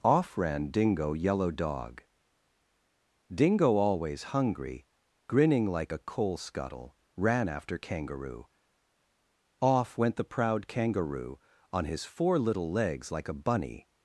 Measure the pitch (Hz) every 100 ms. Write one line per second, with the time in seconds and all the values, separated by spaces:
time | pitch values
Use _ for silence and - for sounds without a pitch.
0 | 113 156 180 - 85 73 73 107 110 87
1 | 76 80 92 98 90 78 80 69 58 60
2 | _ _ _ _ _ _ _ _ _ _
3 | _ _ _ 90 156 208 147 104 101 92
4 | 80 71 - 139 127 87 65 64 _ _
5 | _ _ - 123 156 135 104 87 78 80
6 | - - 104 85 - - 65 65 64 _
7 | _ - 107 123 98 73 - 87 - 85
8 | 71 67 67 58 - _ _ _ _ _
9 | _ _ _ _ _ _ 131 131 120 -
10 | 117 - - - 117 110 - - 113 98
11 | 80 69 62 69 _ _ _ 92 78 80
12 | - - 170 175 113 98 82 98 101 69
13 | - 80 - 73 73 120 65 57 _ _